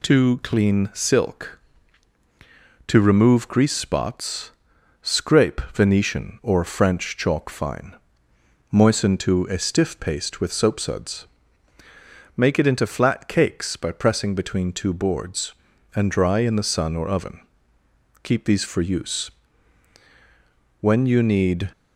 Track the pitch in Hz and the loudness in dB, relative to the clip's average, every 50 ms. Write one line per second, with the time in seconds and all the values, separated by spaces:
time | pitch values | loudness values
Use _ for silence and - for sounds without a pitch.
0 | - - 147 135 127 123 123 127 - - - 113 104 104 98 101 98 98 - - | 2 2 2 4 4 2 0 -2 -4 -2 0 2 2 2 2 2 0 -2 -4 -8
1 | - - 139 117 - - - _ - - - _ _ _ _ _ _ _ _ _ | -2 0 2 0 0 -2 -8 _ -18 -18 -18 _ _ _ _ _ _ _ _ _
2 | _ _ _ _ _ _ _ _ - _ - _ _ _ _ _ _ - - 113 | _ _ _ _ _ _ _ _ -20 _ -20 _ _ _ _ _ _ 2 4 4
3 | 101 104 98 101 110 123 123 120 - _ - 120 135 147 - - - - - 71 | 6 6 6 6 6 6 4 4 0 _ 0 0 0 0 -2 -6 -6 -4 -4 -4
4 | 60 - - - - - - - - - _ _ _ _ _ _ _ _ _ _ | -4 -6 -8 -10 -12 -12 -10 -12 -14 -16 _ _ _ _ _ _ _ _ _ _
5 | _ - - - - - 156 156 120 78 - - - - - - 104 98 98 98 | _ -4 -4 -4 0 4 4 4 4 4 -2 -10 -12 -8 0 2 2 4 4 2
6 | 101 - - 76 53 50 - - - 117 95 87 85 - - - 107 92 92 85 | 2 0 -4 -8 -10 -10 -16 -10 -2 0 0 0 0 -2 0 2 2 2 2 -2
7 | - - - - - 95 80 76 - - - - - 73 55 50 - 92 - _ | -6 -10 -10 -4 -2 -2 -2 -2 -6 -12 -10 -8 -8 -8 -8 -10 -14 -18 -20 _
8 | _ _ _ _ _ _ _ _ _ _ _ _ _ _ - 104 107 110 110 - | _ _ _ _ _ _ _ _ _ _ _ _ _ _ 4 6 6 6 4 2
9 | - 101 95 90 - - 92 90 90 92 98 90 - - - - 165 - - _ | 2 0 0 0 0 0 0 0 0 -4 -6 -6 -6 -2 0 0 0 0 -4 _
10 | - - 78 73 - - - - 92 85 - - - 110 110 - - - 62 52 | -6 -6 -6 -4 -8 -10 -6 -6 -6 -6 -2 0 -2 -2 -2 -2 -8 -8 -8 -10
11 | - - - - - _ _ _ _ _ _ _ _ _ _ - - - - - | -10 -14 -14 -14 -16 _ _ _ _ _ _ _ _ _ _ -20 -20 -20 -20 -20
12 | - - - - - _ _ - 123 139 139 - 147 139 127 - 120 - - - | -20 -20 -20 -20 -20 _ _ 0 2 2 2 4 2 2 2 2 -2 -4 0 2
13 | 123 131 - - - - - 170 151 - - _ - - - - - 85 - _ | 2 2 2 -2 -10 -4 2 2 2 2 0 _ -10 -10 -8 -6 -6 -8 -6 _
14 | - 117 107 - - 101 98 95 90 - - 98 90 90 87 - - 98 87 90 | 0 0 0 0 -4 -4 -4 -4 -4 -4 -4 -2 -2 -2 -4 -4 -4 -4 -2 -2
15 | 98 95 87 65 52 92 90 - - - - _ _ _ _ _ _ _ - 107 | -2 -2 -2 -4 -6 -10 -10 -10 -10 -10 -12 _ _ _ _ _ _ _ -4 -2
16 | 101 98 - 98 92 90 98 110 120 117 110 104 104 - - - 80 80 80 82 | -2 0 2 2 2 2 2 0 0 0 0 -2 -2 -2 -4 -2 -2 -2 -4 -4
17 | 80 92 98 90 - - - - _ _ _ _ _ _ _ _ _ _ _ _ | -4 -4 -4 -4 -4 -8 -16 -18 _ _ _ _ _ _ _ _ _ _ _ _
18 | _ _ _ _ _ - 120 110 _ - 104 98 - - - 95 87 92 92 85 | _ _ _ _ _ -4 -4 -2 _ 0 0 0 0 -4 -4 -4 -2 -2 -2 -4
19 | - - - - - - _ _ _ _ _ _ _ _ _ _ _ _ _ - | -4 -6 -8 -8 -10 -12 _ _ _ _ _ _ _ _ _ _ _ _ _ -20
20 | _ _ _ _ _ _ _ _ _ _ _ _ _ _ _ _ - 104 107 120 | _ _ _ _ _ _ _ _ _ _ _ _ _ _ _ _ 0 2 2 2
21 | 131 127 123 120 117 113 104 98 95 92 90 87 98 98 _ _ _ _ _ | 2 2 2 2 4 4 4 4 2 2 0 -2 -4 -8 _ _ _ _ _